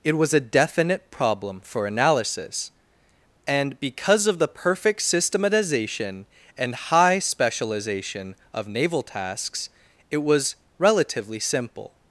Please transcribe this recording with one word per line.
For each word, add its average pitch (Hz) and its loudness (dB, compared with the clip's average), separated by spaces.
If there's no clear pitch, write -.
It 156 2
was 156 4
a 151 6
definite 156 2
problem 101 -2
for 107 -4
analysis; 117 0
and, 139 0
because 202 2
of 185 0
the 156 4
perfect 185 0
systematization 170 0
and 123 -4
high 180 4
specialization 104 -4
of 110 -6
naval 135 -2
tasks - -8
it 147 -4
was 147 2
relatively 135 0
simple. - -6